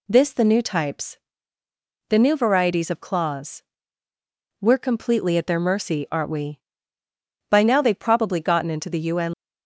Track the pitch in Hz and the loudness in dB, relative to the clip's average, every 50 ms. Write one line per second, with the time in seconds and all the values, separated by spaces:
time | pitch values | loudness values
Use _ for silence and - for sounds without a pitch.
0 | _ - 202 247 294 - - - 226 214 214 240 233 - - 175 151 143 - - | _ 4 4 4 4 4 0 0 2 4 4 2 0 -2 -4 -2 -4 -4 -6 -10
1 | - - - _ _ _ _ _ _ _ _ _ _ _ _ _ _ _ _ _ | -14 -16 -16 _ _ _ _ _ _ _ _ _ _ _ _ _ _ _ _ _
2 | _ _ 214 214 233 277 311 277 247 220 196 185 180 180 175 170 165 - 170 _ | _ _ 2 4 4 4 2 0 0 2 2 2 2 0 0 -2 -4 -4 -6 _
3 | - - 196 180 170 151 143 139 151 - - - _ _ _ _ _ _ _ _ | -6 -6 -4 -2 -2 -2 -4 -6 -10 -14 -18 -20 _ _ _ _ _ _ _ _
4 | _ _ _ _ _ _ _ _ _ _ _ _ 196 220 254 262 - 262 240 220 | _ _ _ _ _ _ _ _ _ _ _ _ 2 2 2 2 0 -4 -4 -4
5 | - - 233 226 - 180 170 170 165 - 170 170 175 180 190 208 - - 165 147 | 0 0 0 0 0 0 0 0 0 -2 -2 -2 0 -2 -2 -2 -4 -4 -4 -4
6 | 139 - - 165 151 143 156 151 147 147 147 _ _ _ _ _ _ _ _ _ | -4 -4 -4 -6 -4 -4 -4 -6 -6 -6 -10 _ _ _ _ _ _ _ _ _
7 | _ _ _ _ _ _ _ _ _ _ 208 208 214 220 247 285 269 247 196 _ | _ _ _ _ _ _ _ _ _ _ 2 4 4 4 2 4 2 2 0 _
8 | - - 226 226 226 185 185 170 156 - 170 170 160 165 160 156 - - 160 160 | 0 0 0 0 2 -2 -2 -2 0 0 0 0 0 -2 -4 -4 -6 -6 -6 -4
9 | 160 165 170 175 170 170 165 _ _ _ _ _ _ | -4 -2 -2 -2 -2 -4 -6 _ _ _ _ _ _